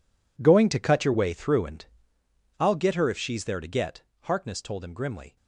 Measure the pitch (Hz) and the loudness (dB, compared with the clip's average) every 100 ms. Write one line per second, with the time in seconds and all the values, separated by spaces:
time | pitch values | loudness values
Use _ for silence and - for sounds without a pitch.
0 | _ _ _ - 127 190 220 127 - 151 | _ _ _ 2 6 6 6 0 2 2
1 | 143 110 95 85 - 139 80 78 - _ | 2 2 0 -2 0 0 -2 -10 -20 _
2 | _ _ _ _ _ _ 170 156 185 175 | _ _ _ _ _ _ 0 2 0 0
3 | 147 101 - 117 - 92 80 123 87 - | 0 -2 -6 -6 -4 -6 -4 -4 -4 -8
4 | _ _ - 185 117 92 - 98 87 87 | _ _ -6 -6 -4 -12 -10 -10 -10 -8
5 | 139 95 67 _ | -8 -8 -14 _